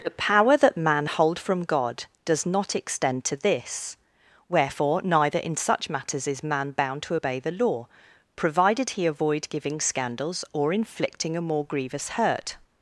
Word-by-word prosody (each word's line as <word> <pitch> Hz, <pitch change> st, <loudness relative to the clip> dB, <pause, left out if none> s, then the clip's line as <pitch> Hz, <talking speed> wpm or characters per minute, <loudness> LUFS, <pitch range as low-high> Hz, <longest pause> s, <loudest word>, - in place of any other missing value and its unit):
The -, -, -4 dB
power 210 Hz, +8 st, +6 dB
that 275 Hz, -9 st, +5 dB
man 150 Hz, -3 st, +2 dB
hold 160 Hz, +2 st, +2 dB
from 185 Hz, -3 st, -2 dB
God 130 Hz, -8 st, -1 dB, 0.2 s
does 160 Hz, 0 st, +1 dB
not 195 Hz, +2 st, 0 dB
extend 130 Hz, -1 st, -2 dB
to 145 Hz, -, 0 dB
this: 140 Hz, -6 st, -2 dB, 0.5 s
wherefore 150 Hz, +5 st, +1 dB
neither 165 Hz, -3 st, +3 dB
in 165 Hz, -2 st, -5 dB
such -, -, +1 dB
matters 140 Hz, +1 st, -4 dB
is 140 Hz, 0 st, -4 dB
man 140 Hz, -2 st, -2 dB
bound 140 Hz, +1 st, -2 dB
to 170 Hz, -, -3 dB
obey 140 Hz, -5 st, -1 dB
the 160 Hz, +4 st, -4 dB
law, 175 Hz, -, -1 dB, 0.5 s
provided 195 Hz, -, +2 dB
he 185 Hz, -5 st, -3 dB
avoid 155 Hz, -1 st, 0 dB
giving 150 Hz, 0 st, -4 dB
scandals 135 Hz, +6 st, -2 dB
or 150 Hz, +1 st, 0 dB
inflicting 190 Hz, -6 st, -3 dB
a -, -, -3 dB
more 155 Hz, -3 st, -2 dB
grievous 140 Hz, -1 st, -5 dB
hurt. -, -, -1 dB
155 Hz, 165 wpm, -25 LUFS, 140-175 Hz, 0.5 s, power